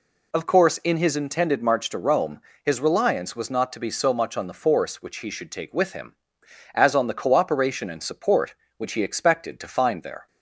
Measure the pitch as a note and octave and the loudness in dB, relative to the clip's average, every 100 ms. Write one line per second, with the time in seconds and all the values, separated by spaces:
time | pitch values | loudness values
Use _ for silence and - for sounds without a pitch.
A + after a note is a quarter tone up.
0 | _ _ _ E3 - F#3 E3+ - E3+ E3 | _ _ _ -4 4 6 6 2 -2 0
1 | E3 C#3+ C#3 - E3+ C3 A#2 A2+ - G2+ | 0 -2 -4 -2 0 0 2 0 -2 -4
2 | G#2+ D3 D#2 D2+ _ _ - B2 D3+ F3+ | 0 0 0 -8 _ _ -4 0 2 2
3 | A#3+ A2 F2 A#2 A2 B2+ B2+ A#2+ A2+ - | 2 -2 -6 -8 -4 -2 -2 -4 -8 0
4 | C3+ A#2+ A2 A#2+ F#2 - D#3 C#3 F2 - | 0 0 -2 -4 -8 -2 2 2 0 -6
5 | F#2 - A2 - E2 - D#2 C#3 F#3 - | -12 -10 -10 -10 -10 -10 -6 -4 -4 -6
6 | A#1+ _ _ _ _ - - - C3+ C#3 | -14 _ _ _ _ -20 -8 2 4 4
7 | A#2+ G#2+ C3 C#3 F3+ C#3+ C3 - G2+ D#2+ | 0 -2 2 4 4 0 0 -2 -8 -8
8 | - - - G3 C2+ - _ _ G#2+ A2+ | -10 -6 2 2 0 -8 _ _ -6 -2
9 | G2 - E3+ D#3+ D#2 C2+ E2+ - B2+ F#2 | -2 2 2 2 -6 -14 -6 0 0 0
10 | D2 - - _ | -10 -14 -18 _